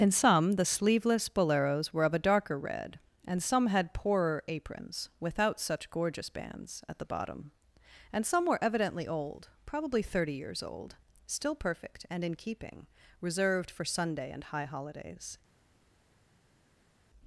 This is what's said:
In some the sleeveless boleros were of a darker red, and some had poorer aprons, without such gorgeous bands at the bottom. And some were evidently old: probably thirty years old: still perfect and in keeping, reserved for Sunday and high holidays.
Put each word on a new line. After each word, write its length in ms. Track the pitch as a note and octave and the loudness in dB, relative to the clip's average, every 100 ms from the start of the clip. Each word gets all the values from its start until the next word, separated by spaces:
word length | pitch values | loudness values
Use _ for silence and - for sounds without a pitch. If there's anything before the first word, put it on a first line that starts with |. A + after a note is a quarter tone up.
In 80 | G3+ | 6
some 440 | F#3 B3+ E3+ E3+ | 6 8 8 6
the 120 | G3 | 4
sleeveless 640 | F3 - G#3 A3+ A#3 A3+ - | 2 4 4 4 4 2 2
boleros 600 | - E3 D3 C#3 C#3+ D#3 | 2 4 4 4 0 0
were 140 | E3 | 2
of 100 | D#3 | 2
a 100 | D#3+ | 4
darker 320 | F#3+ G3+ - C#3 | 4 4 2 -6
red, 400 | - - - - _ _ - | -4 -6 -6 -14 _ _ -4
and 140 | F3+ | -2
some 260 | - B3+ A#3+ | 2 2 4
had 260 | G3 E3+ | 2 0
poorer 480 | - G#3 G3 E3 D3+ - | -4 0 2 2 0 -4
aprons, 640 | D#3+ - - - - - _ | -8 -8 -12 -10 -10 -10 _
without 400 | E3+ - G#3+ - | -6 0 0 0
such 320 | - D#3+ - | -4 -4 -4
gorgeous 360 | E3 E3+ C#3+ - | -4 -4 -4 -10
bands 560 | - - - - - - | -10 -10 -12 -12 -14 -12
at 80 | - | -12
the 80 | |
bottom. 460 | - - - C2+ C#3+ _ _ _ - - - | -6 -6 -6 -8 -14 _ _ _ -20 -20 -6
And 140 | G#3+ | -4
some 220 | A3 F4 F4 | 0 2 2
were 100 | B3 | 2
evidently 440 | A3+ A3 F#3+ D#3+ D3+ | 2 2 0 -2 -4
old: 420 | D#3+ C#3+ - - _ - | -4 -4 -10 -16 _ -6
probably 340 | D4 D#4 A#3+ | -4 0 0
thirty 320 | - F#3 D#3 | 0 -2 -2
years 300 | C3+ D3+ - | -4 -6 -8
old: 320 | - F2+ - - _ _ - | -8 -10 -12 -16 _ _ -8
still 260 | - D4 | -4 -2
perfect 540 | D4+ F3+ E3+ - - - | -2 -2 -4 -8 -16 -8
and 140 | F3 | -4
in 100 | F3 | -4
keeping, 540 | E3 A3 A3+ - - - _ - _ | -4 -8 -8 -12 -14 -20 _ -20 _
reserved 480 | F3 E3+ F#3+ F#3 F3 | -4 2 2 2 -2
for 160 | - | -6
Sunday 460 | E3 - E3+ D3+ C3+ | -4 -2 -2 -2 -6
and 140 | C3+ | -10
high 200 | - D3+ | -8 -6
holidays. 720 | C#3+ D3 D3 D3+ - F3+ - - _ _ _ _ _ _ _ _ _ _ _ _ _ _ _ _ _ - | -6 -8 -10 -12 -14 -14 -14 -16 _ _ _ _ _ _ _ _ _ _ _ _ _ _ _ _ _ -20